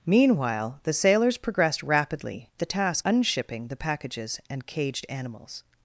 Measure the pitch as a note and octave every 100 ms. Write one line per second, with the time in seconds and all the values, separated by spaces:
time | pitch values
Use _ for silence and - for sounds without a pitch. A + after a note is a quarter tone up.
0 | - G#3+ C4+ F3+ B2 A2 A2 C3+ - D3+
1 | G3 G#3+ A#3+ B3 - F#3+ D#3+ - C#3+ D3
2 | D3 D3+ - G#2 - - E3+ G3 F#3+ D#3+
3 | F#3+ A#3+ A#3+ - - A2+ A#2 C3+ D#3+ D3+
4 | B2+ A#2+ A2 - _ C3+ - D#3+ C#3 C3
5 | - C3+ B2+ A2 - - _ _